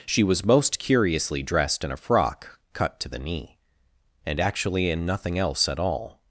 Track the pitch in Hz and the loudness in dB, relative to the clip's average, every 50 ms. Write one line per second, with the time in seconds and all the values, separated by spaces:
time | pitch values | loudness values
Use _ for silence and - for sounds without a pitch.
0 | _ - - - 107 95 95 85 - 104 123 147 139 - - - - - 131 123 | _ 0 2 4 4 4 4 2 4 6 6 6 4 2 -4 -4 0 2 4 4
1 | 107 87 80 76 - - 76 69 67 64 85 80 71 65 - - - 71 67 - | 4 4 2 0 -2 -2 -4 -6 -4 0 0 0 2 0 -2 -4 -4 -6 -6 -8
2 | - - 120 107 78 58 - _ - - - _ _ _ _ - - - - _ | -2 2 4 4 4 2 -2 _ -18 -20 -20 _ _ _ _ -4 -4 -4 -4 _
3 | - 69 - 62 65 78 87 76 - - _ _ _ _ _ _ _ _ _ _ | -12 -10 -8 -8 -6 -4 -6 -6 -6 -10 _ _ _ _ _ _ _ _ _ _
4 | _ _ _ _ _ - 73 76 90 98 - - - 101 90 92 92 90 80 82 | _ _ _ _ _ -6 -2 0 0 0 -2 -2 -4 -2 0 0 0 0 0 -2
5 | 82 90 95 104 - 90 87 92 95 78 67 - - - 69 73 87 95 76 - | -2 -2 -4 -4 -4 -4 -2 -2 -2 -2 0 -2 -2 -2 -2 -2 -2 -2 -2 -4
6 | 113 - - _ _ _ | -8 -12 -16 _ _ _